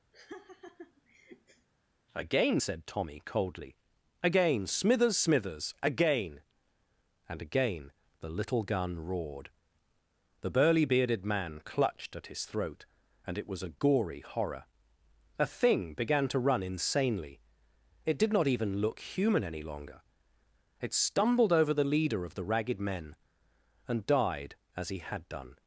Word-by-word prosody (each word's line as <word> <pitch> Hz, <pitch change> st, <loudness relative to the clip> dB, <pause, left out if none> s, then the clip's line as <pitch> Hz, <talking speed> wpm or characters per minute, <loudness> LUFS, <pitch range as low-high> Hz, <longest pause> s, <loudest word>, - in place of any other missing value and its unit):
"Again," 275 Hz, -, +2 dB
said 80 Hz, -5 st, -2 dB
Tommy 80 Hz, -8 st, -6 dB
coldly. 95 Hz, -1 st, -4 dB, 0.5 s
"Again, 170 Hz, -, +4 dB
Smithers 235 Hz, -, +4 dB
Smithers, 105 Hz, -, +1 dB
again!" 140 Hz, -, +1 dB, 0.9 s
And -, -, -8 dB
again 85 Hz, -, -1 dB, 0.3 s
the 80 Hz, -, -9 dB
little 105 Hz, +7 st, -2 dB
gun 90 Hz, -3 st, -3 dB
roared. 80 Hz, -5 st, -6 dB, 0.9 s
The -, -, -4 dB
burly 160 Hz, +4 st, +5 dB
bearded 125 Hz, -6 st, +2 dB
man 90 Hz, -7 st, -3 dB
clutched -, -, -2 dB
at -, -, -11 dB
his -, -, -5 dB
throat -, -, -5 dB, 0.4 s
and 90 Hz, +3 st, -5 dB
it -, -, -7 dB
was 95 Hz, -3 st, -6 dB
a 90 Hz, -, -5 dB
gory 110 Hz, -, +1 dB
horror. -, -, -5 dB, 0.7 s
A -, -, +3 dB
Thing 80 Hz, -, +2 dB
began 140 Hz, -, +1 dB
to 135 Hz, -, 0 dB
run 130 Hz, -5 st, +2 dB
insanely. 95 Hz, -, -1 dB, 0.6 s
It 155 Hz, -, 0 dB
did 220 Hz, 0 st, +3 dB
not 170 Hz, -9 st, +4 dB
even 110 Hz, -6 st, 0 dB
look 110 Hz, +2 st, -1 dB
human 210 Hz, +3 st, +1 dB
any 80 Hz, -2 st, -7 dB
longer. 75 Hz, -1 st, -11 dB, 0.8 s
It -, -, -6 dB
stumbled 230 Hz, -1 st, +4 dB
over 160 Hz, -2 st, +5 dB
the 145 Hz, -1 st, +2 dB
leader 145 Hz, -, +1 dB
of 85 Hz, -, -12 dB
the 95 Hz, -, -5 dB
Ragged 110 Hz, +2 st, -1 dB
Men 90 Hz, -7 st, -5 dB, 0.7 s
and 115 Hz, -4 st, -3 dB
died 90 Hz, -, +1 dB, 0.2 s
as 90 Hz, -1 st, -5 dB
he 95 Hz, -, -5 dB
had 85 Hz, -, -8 dB
done. 65 Hz, -2 st, -11 dB
105 Hz, 135 wpm, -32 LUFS, -, 0.9 s, burly